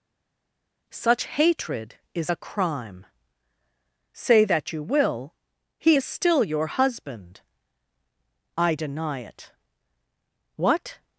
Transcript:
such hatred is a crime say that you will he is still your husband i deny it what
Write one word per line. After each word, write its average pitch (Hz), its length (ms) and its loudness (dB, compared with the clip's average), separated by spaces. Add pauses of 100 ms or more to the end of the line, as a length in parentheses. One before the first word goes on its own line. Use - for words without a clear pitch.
(880)
such - 360 0
hatred 156 680 0 (180)
is 165 180 -2
a 170 80 0
crime 120 680 -4 (1040)
say 220 320 4
that 170 280 0
you 156 100 -6
will 156 520 -2 (440)
he 320 180 4
is 277 100 2
still 330 400 2
your 156 220 -2
husband 135 760 -4 (1160)
i 170 160 2
deny 147 480 -4
it - 320 -16 (1040)
what 208 440 0 (180)